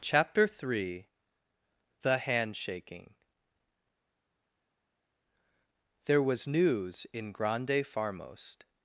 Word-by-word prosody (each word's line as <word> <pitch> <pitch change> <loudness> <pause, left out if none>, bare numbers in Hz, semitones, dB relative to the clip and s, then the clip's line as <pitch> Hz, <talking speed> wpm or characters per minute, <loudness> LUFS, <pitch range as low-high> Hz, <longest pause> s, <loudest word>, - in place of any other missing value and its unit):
CHAPTER 160 +8 +5
three. 105 - -4 1.0
THE 130 0 +4
HANDSHAKING. 110 - -3 2.9
There 145 -1 +6
was 130 -2 +1
news 140 - +1
in 110 -3 -8
Grande 125 +7 0
Farmost. 105 -7 -6
120 Hz, 70 wpm, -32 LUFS, 105-140 Hz, 2.9 s, There